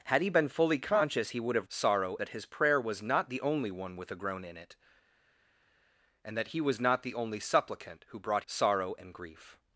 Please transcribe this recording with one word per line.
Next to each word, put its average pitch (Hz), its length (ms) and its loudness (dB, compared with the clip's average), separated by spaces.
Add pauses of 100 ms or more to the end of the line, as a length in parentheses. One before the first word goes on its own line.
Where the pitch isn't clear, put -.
Had 135 160 4
he 196 80 0
been 165 180 4
fully 160 320 2
conscious 147 520 0
he 123 100 -4
would 117 160 -2
have 101 140 0
sorrow 98 480 0
that 104 140 -6
his 107 160 -10
prayer 147 340 4
was 107 220 -4
not 139 260 0
the 127 120 -6
only 139 300 0
one 90 260 -8
with 90 140 -10
a 98 40 -6
groan 95 300 -6
in 85 120 -12
it, 85 200 -18 (1500)
and 107 120 -8
that 110 120 -2
he 160 120 -4
was 135 180 2
not 127 240 2
the 120 120 -8
only 110 260 -4
supplicant - 680 0
who 110 100 -12
brought 104 280 0
sorrow 98 520 2
and 92 160 -16
grief. 85 440 -16 (180)